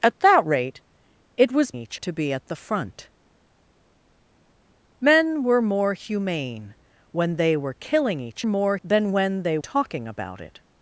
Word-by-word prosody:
At 230 - +4
that 385 -2 +8
rate 130 -4 -1 0.6
it 255 +1 +5
was 295 0 +2
each 115 -3 -10
to 180 - -7
be 155 -4 -3
at 130 - -6
the - - -8
front. - - -6 1.9
Men 310 0 +5
were 245 0 +4
more 200 -2 +1
humane 150 - -6 0.4
when 170 0 -1
they 165 -2 +2
were 140 -3 -5
killing 265 - -1
each 120 - -9
more 200 -2 +1
than 210 +2 +2
when 195 -1 0
they 165 -3 -1
talking 260 - -3
about 95 -4 -10
it. 80 - -18
195 Hz, 150 wpm, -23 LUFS, -, 1.9 s, that